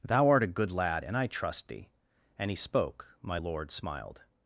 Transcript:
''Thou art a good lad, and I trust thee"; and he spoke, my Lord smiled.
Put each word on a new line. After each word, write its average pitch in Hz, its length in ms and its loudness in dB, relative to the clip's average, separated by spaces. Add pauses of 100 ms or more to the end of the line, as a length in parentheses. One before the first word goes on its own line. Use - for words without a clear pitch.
''Thou 135 200 6
art 139 160 8
a 107 40 2
good 92 240 0
lad, 87 340 0
and 98 140 -4
I 127 100 0
trust - 400 -4
thee"; - 220 -12 (480)
and 101 140 -2
he 98 40 -2
spoke, - 680 -4
my 87 160 -4
Lord 82 360 -4
smiled. 67 520 -8 (220)